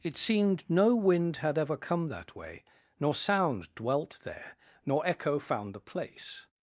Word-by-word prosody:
It 170 Hz, -4 st, -5 dB
seemed 205 Hz, -5 st, +2 dB
no 200 Hz, +8 st, +5 dB
wind 175 Hz, -6 st, +3 dB
had 155 Hz, 0 st, 0 dB
ever 155 Hz, -1 st, -1 dB
come 170 Hz, +2 st, -2 dB
that 140 Hz, -, -10 dB
way, -, -, -13 dB, 0.4 s
Nor 145 Hz, +1 st, +2 dB
sound 170 Hz, -, +1 dB
dwelt 130 Hz, +6 st, -3 dB
there, -, -, -11 dB, 0.3 s
nor 140 Hz, +3 st, 0 dB
echo 150 Hz, -5 st, 0 dB
found 105 Hz, -7 st, -4 dB
the 105 Hz, -, -13 dB
place. -, -, -10 dB
160 Hz, 165 wpm, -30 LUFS, 145-180 Hz, 0.4 s, no